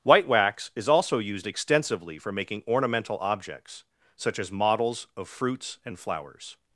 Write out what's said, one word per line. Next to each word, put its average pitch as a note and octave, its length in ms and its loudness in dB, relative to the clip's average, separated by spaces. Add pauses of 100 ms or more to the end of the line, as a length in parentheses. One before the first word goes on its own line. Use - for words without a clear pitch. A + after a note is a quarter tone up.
White E3+ 240 8
wax G#2 480 2
is A2+ 140 -2
also D3+ 300 4
used G2+ 260 -6
extensively G2+ 720 -2
for G2+ 140 -8
making G2+ 360 -6
ornamental A#2 520 -2
objects G2 640 -6 (320)
such - 240 -4
as F#2 120 -6
models A2 640 0
of F#2+ 120 -10
fruits - 580 -6
and A2 140 -12
flowers. D2+ 580 -10 (180)